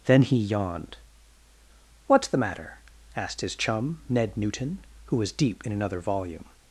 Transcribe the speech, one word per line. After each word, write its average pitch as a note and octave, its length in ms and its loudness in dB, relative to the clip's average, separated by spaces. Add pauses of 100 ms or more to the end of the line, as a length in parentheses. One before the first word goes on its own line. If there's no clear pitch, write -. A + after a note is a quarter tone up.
Then C3+ 180 8
he B2 140 4
yawned. G2 600 -2 (1080)
"What's C4+ 200 4
the C#3 140 0
matter?" E2+ 380 -6 (360)
asked - 260 -6
his F#2+ 140 -4
chum, C3 520 -2
Ned A#2 300 0
Newton, B2+ 420 -4 (280)
who C3+ 100 0
was G#2 160 -2
deep B2+ 320 0
in A2 100 -6
another G2 280 -2
volume. F#2 440 -4 (260)